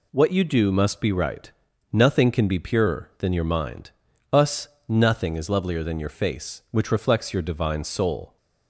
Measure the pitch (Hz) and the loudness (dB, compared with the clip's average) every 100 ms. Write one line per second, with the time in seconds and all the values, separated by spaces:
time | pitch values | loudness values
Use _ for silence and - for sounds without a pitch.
0 | _ 127 156 185 175 131 101 95 101 - | _ 2 2 2 2 2 4 2 0 0
1 | 113 92 76 52 - _ _ _ _ 107 | -2 0 -2 -4 -16 _ _ _ _ 4
2 | 127 - 123 117 101 90 - 117 104 69 | 4 6 2 2 0 0 -2 0 0 -2
3 | - _ 95 90 82 82 67 50 - _ | -10 _ -2 0 0 -2 -4 -10 -18 _
4 | _ _ _ 143 147 - - _ - 110 | _ _ _ 2 2 -2 -12 _ -2 2
5 | 113 110 85 80 80 101 90 85 80 80 | 2 2 -4 -4 -2 -2 -2 -4 -4 -6
6 | 76 - 95 67 - - _ 110 - 107 | -6 -4 -6 -4 -14 -16 _ -4 0 -2
7 | - 113 - 98 80 78 78 78 73 - | 0 0 0 -4 -4 -4 -4 -4 -6 -2
8 | 92 65 - _ _ _ | -2 -2 -10 _ _ _